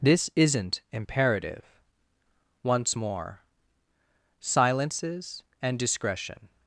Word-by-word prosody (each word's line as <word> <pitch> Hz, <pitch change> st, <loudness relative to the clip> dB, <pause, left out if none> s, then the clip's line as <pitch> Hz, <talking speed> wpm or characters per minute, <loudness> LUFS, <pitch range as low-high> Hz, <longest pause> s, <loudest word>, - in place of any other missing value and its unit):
This 160 Hz, +6 st, +5 dB
isn't 135 Hz, -, +3 dB
imperative. 110 Hz, -1 st, 0 dB, 1.0 s
Once 125 Hz, -1 st, +2 dB
more, 105 Hz, -7 st, -6 dB, 1.0 s
silences 150 Hz, +7 st, 0 dB, 0.2 s
and 125 Hz, -1 st, -2 dB
discretion." 120 Hz, -2 st, -2 dB
125 Hz, 70 wpm, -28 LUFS, 110-145 Hz, 1.0 s, This